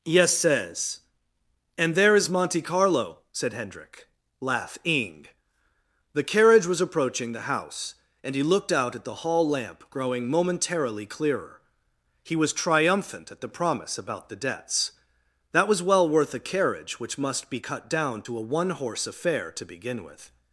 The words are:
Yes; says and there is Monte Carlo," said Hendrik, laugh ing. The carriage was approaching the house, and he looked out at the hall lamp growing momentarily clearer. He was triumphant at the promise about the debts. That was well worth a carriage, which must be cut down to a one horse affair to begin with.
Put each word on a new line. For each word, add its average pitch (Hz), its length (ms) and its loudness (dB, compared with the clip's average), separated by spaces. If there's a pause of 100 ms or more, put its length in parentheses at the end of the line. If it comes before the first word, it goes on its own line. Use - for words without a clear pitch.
Yes; 170 320 6
says 117 640 -2 (760)
and 165 180 2
there 208 200 6
is 202 140 4
Monte 180 320 0
Carlo," 160 580 2 (120)
said 123 220 -4
Hendrik, 98 540 -14 (340)
laugh 123 420 -4
ing. 104 440 -2 (840)
The 147 120 -2
carriage 220 420 6
was 175 160 0
approaching 127 500 -2
the 113 100 -10
house, 110 520 -6 (300)
and 135 120 -6
he 139 80 0
looked 185 280 2
out 123 240 0
at 107 100 -12
the 110 100 -8
hall 165 320 0
lamp 120 420 -4
growing 127 380 -4
momentarily 160 800 -2
clearer. 123 560 -4 (640)
He 165 120 -4
was 156 160 2
triumphant 160 800 0
at - 80 -18
the 127 80 -8
promise 147 500 -4
about 104 320 -10
the 107 60 -10
debts. - 560 -4 (600)
That 185 160 4
was 196 140 2
well 185 260 4
worth 151 260 2
a 123 60 -6
carriage, 123 600 -4
which - 180 -6
must 139 320 -4
be 123 100 -6
cut 127 320 -10
down 135 340 -2
to 117 180 -8
a - 20 -4
one 151 300 0
horse 139 360 -6
affair 113 460 -4
to - 140 -12
begin 95 380 -10
with. - 260 -20 (220)